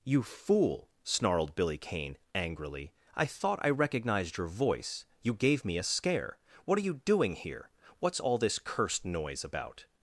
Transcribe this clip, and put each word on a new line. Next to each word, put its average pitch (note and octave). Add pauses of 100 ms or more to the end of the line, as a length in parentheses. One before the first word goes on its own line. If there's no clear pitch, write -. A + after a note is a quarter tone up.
"You C3
fool!" - (140)
snarled E2+
Billy E2
Kane D2 (160)
angrily. D2+ (240)
"I D#3
thought G3
I D3
recognized A#2+
your F2+
voice! F#2 (160)
You A#2+
gave C3
me F2
a E2
scare! - (260)
What G3
are G#3
you F3+
doing D#3
here? - (300)
What's -
all A#2+
this A2
cursed -
noise D#2+
about?" C#2 (160)